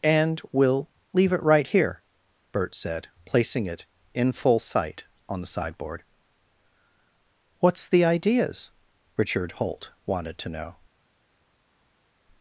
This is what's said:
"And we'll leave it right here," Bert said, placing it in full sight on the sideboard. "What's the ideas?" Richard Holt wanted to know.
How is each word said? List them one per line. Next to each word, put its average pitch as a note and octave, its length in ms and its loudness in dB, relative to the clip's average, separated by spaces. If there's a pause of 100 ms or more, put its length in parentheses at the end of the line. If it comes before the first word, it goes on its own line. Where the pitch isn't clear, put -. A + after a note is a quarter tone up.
"And D#3 380 2 (100)
we'll C3+ 380 2 (240)
leave F#3 200 4
it F3+ 100 -2
right D3+ 240 4
here," B2 360 0 (480)
Bert F#2 220 -2
said, E2 340 -8 (180)
placing A#2+ 400 0
it E2+ 200 -10 (280)
in B2+ 180 0
full A#2+ 280 2
sight - 460 -4 (220)
on F#2 140 -6
the E2 60 -8
sideboard. D#2+ 560 -8 (1600)
"What's - 280 2
the F3 160 4
ideas?" E3+ 680 0 (460)
Richard F#2 360 -2
Holt - 380 -8 (140)
wanted E2+ 340 -4
to - 100 -8
know. D#2+ 300 -10 (1600)